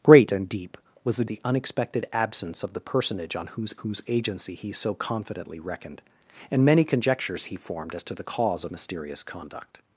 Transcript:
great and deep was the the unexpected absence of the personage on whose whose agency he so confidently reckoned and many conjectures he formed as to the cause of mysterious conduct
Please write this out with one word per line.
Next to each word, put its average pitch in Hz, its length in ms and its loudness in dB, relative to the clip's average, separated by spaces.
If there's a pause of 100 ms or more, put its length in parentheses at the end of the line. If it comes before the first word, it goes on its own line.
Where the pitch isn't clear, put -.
great 143 280 12
and 95 180 -2
deep 90 300 -8 (240)
was 117 140 -2
the 120 100 2
the 107 180 -8
unexpected 127 680 -2
absence 107 500 -2
of 101 100 -8
the - 80 -8
personage 98 560 -2
on 85 120 -6
whose 110 260 -8
whose 107 320 -8
agency 113 460 -4
he 101 200 -10
so 104 200 -2
confidently 92 680 -8
reckoned 82 400 -10 (500)
and 131 140 4
many 156 180 6
conjectures 127 640 -2
he - 100 -10
formed 82 400 -10
as 82 80 -8
to - 100 -10
the 92 100 -10
cause 95 440 -2
of 85 80 -8
mysterious 80 540 -8
conduct - 560 -14 (160)